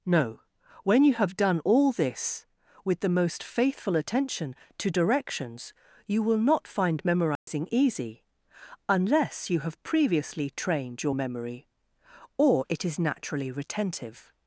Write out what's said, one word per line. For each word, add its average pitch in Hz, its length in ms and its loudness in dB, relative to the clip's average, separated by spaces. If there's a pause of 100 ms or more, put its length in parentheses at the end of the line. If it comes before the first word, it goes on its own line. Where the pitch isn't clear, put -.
No, 156 340 2 (440)
when 233 200 6
you 294 100 6
have 190 240 0
done 185 220 2
all 262 320 4
this, - 560 -4 (360)
with 185 180 0
the 180 200 2
most 175 220 -2
faithful 247 520 -2
attention 165 600 -2 (240)
to 202 100 -2
directions, 175 840 -2 (340)
you 214 160 0
will 220 160 2
not 262 280 2
find 170 380 0
memorizing 165 640 -2
easy, 214 540 -2 (680)
unless 196 600 0
you 170 80 2
have 151 240 -8
previously 170 680 0
trained 131 540 -4
your 147 100 0
memory, 123 560 -4 (680)
or 160 300 4
it - 180 -2
is 170 140 -4
naturally 143 500 -4
retentive. 139 840 -6 (160)